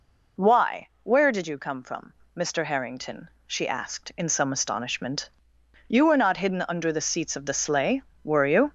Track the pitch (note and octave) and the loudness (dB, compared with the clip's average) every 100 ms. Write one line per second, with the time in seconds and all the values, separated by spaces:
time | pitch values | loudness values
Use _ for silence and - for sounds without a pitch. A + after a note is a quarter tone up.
0 | _ _ _ - G3 A#3+ C#3+ - - _ | _ _ _ 2 6 6 4 -2 -14 _
1 | - C4 C#4+ G#3 D#3+ C#3 D3 C3 B2 A#2+ | 2 4 4 2 -4 -6 -6 -8 -8 -12
2 | - _ _ - F3 - D3+ C#3 B2 B2+ | -12 _ _ -6 -4 -2 -2 -4 -4 -10
3 | - - E3+ _ _ - - C3 - - | -12 -14 -16 _ _ -6 -4 -4 -6 -12
4 | - - E3 - C#3 C3+ - G#2+ A#2+ - | -12 -6 -4 0 0 -2 -4 -4 -4 -6
5 | A#2+ D3 - _ _ _ _ _ _ A#3 | -6 -6 -10 _ _ _ _ _ _ 4
6 | D#4+ D4 G3+ F3+ G3 F#3 - F3 E3 D#3 | 4 4 4 2 -2 -2 -2 -2 -2 -2
7 | - F3 D#3 C#3+ C#3 C3+ - C#3+ D3 C4+ | -2 -4 -4 -6 -4 -4 0 0 2 -2
8 | - _ - D3+ C#3 E3+ D4 | -6 _ -2 2 4 4 4